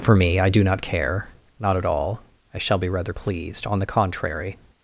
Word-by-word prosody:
For 115 - +7
me 90 -1 +4
I 95 0 +5
do 105 +2 +6
not 95 0 +1
care - - -2 0.3
not 95 -1 +1
at 90 0 -1
all - - -1 0.3
I - - -8
shall 105 - +3
be 90 0 -2
rather 95 +2 -3
pleased, 90 -5 -5
on 105 -1 -1
the 95 - -2
contrary. 105 -6 -1
95 Hz, 210 wpm, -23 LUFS, 90-100 Hz, 0.3 s, For